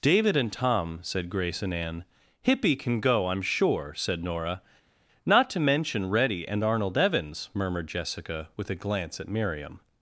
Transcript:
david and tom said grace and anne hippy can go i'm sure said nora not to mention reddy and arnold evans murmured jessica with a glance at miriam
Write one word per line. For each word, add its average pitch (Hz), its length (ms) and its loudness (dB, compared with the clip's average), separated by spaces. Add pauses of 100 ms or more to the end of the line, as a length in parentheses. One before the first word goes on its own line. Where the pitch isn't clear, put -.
david 196 340 4
and 123 160 2
tom 95 520 2
said 87 260 -4
grace 90 320 -2
and 95 100 -2
anne 85 340 -4 (360)
hippy 247 340 4
can 120 260 0
go 110 260 4
i'm 95 160 0
sure 90 500 0
said 85 300 -2
nora 85 400 -2 (640)
not 233 240 4
to 175 100 -4
mention 143 480 2
reddy 107 380 0
and 104 160 -2
arnold 110 340 0
evans 127 560 -2
murmured 90 360 -2
jessica 82 680 -6
with 104 120 -6
a 95 60 -2
glance 92 460 -4
at - 80 -10
miriam 92 500 -4 (220)